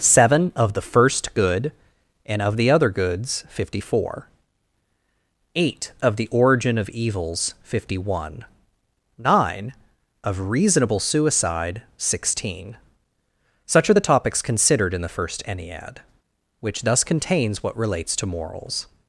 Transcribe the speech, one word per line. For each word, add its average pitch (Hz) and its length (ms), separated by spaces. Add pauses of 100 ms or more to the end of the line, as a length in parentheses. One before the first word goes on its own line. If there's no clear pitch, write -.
Seven, 143 540
Of 110 180
the 95 80
First - 540
Good, 101 380 (520)
and 107 160
of 104 160
the 120 140
Other 151 180
Goods, 92 580
fifty - 400
four. - 420 (1200)
Eight, - 380 (100)
Of 120 140
the 113 160
Origin 123 480
of 101 100
Evils, 95 720
fifty 95 460
one. 80 380 (760)
Nine, 117 540 (500)
Of 95 260
(Reasonable) 123 500
Suicide, 92 840 (140)
sixteen. - 800 (920)
Such - 240
are 202 40
the 202 60
topics 135 420
considered 107 520
in 90 80
the 85 80
First - 360
Ennead; 87 520 (640)
which 110 220
thus 120 200
contains 147 580
what 98 140
relates 104 400
to - 100
morals. 87 640 (200)